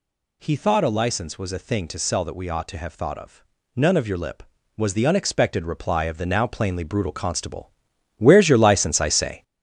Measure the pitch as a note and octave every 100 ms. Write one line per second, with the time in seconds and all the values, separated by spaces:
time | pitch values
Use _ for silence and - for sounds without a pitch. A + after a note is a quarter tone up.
0 | _ _ _ _ - D3 G#3 G#3+ D3+ G#2+
1 | A#2+ - D#2+ - F#2 F#2 - A2+ E2 F2+
2 | - G#2+ E2 E2+ F2+ E2 D#2+ E2+ E2 -
3 | E2 D2 - _ _ _ _ - D#3 F#3
4 | G#2+ F2+ D2+ - - _ _ - G#2+ F#2+
5 | B2+ F#3+ - - B2 G2+ E2 D#2+ - E2
6 | E2 D#2+ F2+ F#2+ A#2+ - G#2 F2+ E2 G2+
7 | F2+ - F2+ F2 - G1+ - _ _ _
8 | _ _ A2+ G3 E3 A#2+ G#2+ G2+ E2 -
9 | D2+ - D2+ - _ _